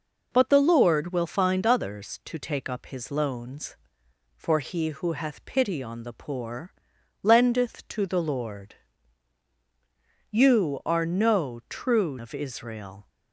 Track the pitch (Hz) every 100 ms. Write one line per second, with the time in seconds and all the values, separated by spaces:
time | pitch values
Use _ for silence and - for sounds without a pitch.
0 | _ _ _ 247 247 285 285 330 190 151
1 | 165 175 170 - 185 185 208 240 101 104
2 | - - - 165 - 143 - 127 - 131
3 | - 143 147 123 120 143 - - _ _
4 | _ _ _ _ - 156 - 175 160 147
5 | 175 143 156 - - 269 240 160 117 117
6 | 117 - - 131 117 120 170 _ _ _
7 | _ _ 202 226 247 247 247 - - -
8 | 190 180 160 131 113 101 98 - _ _
9 | _ _ _ _ _ _ _ _ _ _
10 | _ _ _ 208 269 240 160 139 - 165
11 | 165 180 226 208 139 120 _ - - 233
12 | 175 131 117 139 139 - 117 110 98 101
13 | - _ _